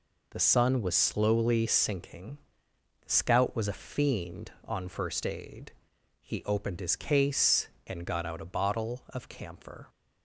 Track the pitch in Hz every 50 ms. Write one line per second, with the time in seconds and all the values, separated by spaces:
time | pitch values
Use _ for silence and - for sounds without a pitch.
0 | _ _ _ _ _ _ - - - - - 123 120 127 131 123 104 92 - -
1 | - - - 104 107 107 113 113 113 120 117 113 113 110 - - - - 101 87
2 | - - - 85 92 113 143 - - _ _ _ _ _ _ _ _ _ _ _
3 | _ - - - - - 117 123 131 - - 110 107 98 95 - - - - -
4 | 147 143 127 98 85 90 90 92 98 - - - - - 110 95 92 90 - -
5 | 92 85 - - - 104 90 87 87 - - 113 139 - - - _ _ _ _
6 | _ _ _ _ _ - 117 92 - - 104 101 - 107 90 82 92 - - -
7 | - - 151 143 139 143 139 - - - - - - - _ - _ - - 87
8 | 85 - 90 85 85 82 82 85 85 87 - 92 98 101 104 113 110 113 123 131
9 | - - - 127 - - - - - 82 85 - - - - - - - _ _
10 | _ _ _ _